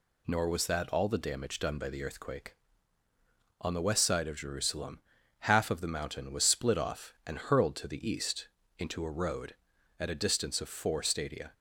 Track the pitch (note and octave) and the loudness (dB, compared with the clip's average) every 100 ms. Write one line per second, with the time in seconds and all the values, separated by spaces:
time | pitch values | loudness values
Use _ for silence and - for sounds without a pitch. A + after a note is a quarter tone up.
0 | _ _ - E2+ E2+ E2+ - F2 - E2 | _ _ -2 0 2 2 2 0 2 2
1 | G2+ G#2 D#2 C#2 C#2 - D#2 D2 C#2 C#2 | 2 2 0 -4 -6 -2 -2 -2 -4 -4
2 | C2+ - - C#2 - _ _ _ _ _ | -6 -8 -10 -10 -12 _ _ _ _ _
3 | _ _ _ _ _ _ F2+ F2 F2+ A2 | _ _ _ _ _ _ -2 2 2 4
4 | - F2 D#2 D2 C#2+ C2+ - D2+ C#2 D#2 | 4 4 0 -4 -6 -2 -2 -2 -8 -10
5 | _ _ _ _ - G#2+ - F2 F2 D#2 | _ _ _ _ 6 6 6 -2 -2 -2
6 | D2 - C2+ - - - B2 F#2 A#1 - | -4 -6 -8 2 4 4 4 2 0 -4
7 | - - - D2 - C3+ E2 C#2 D2 D2 | -14 -14 -10 -8 4 4 4 0 -8 -4
8 | C2+ C2 - - - _ _ - E2 - | -2 -2 -2 -4 -10 _ _ -8 -6 -4
9 | D#2+ D2+ F2 C2 - - _ _ _ _ | -4 -2 -2 -2 -8 -14 _ _ _ _
10 | E2 D#2 G2+ - D2 - - - F#2+ D#2 | -4 0 2 2 0 -4 -6 -2 0 0
11 | - - D2 - D2+ _ | 0 -2 -2 -6 -12 _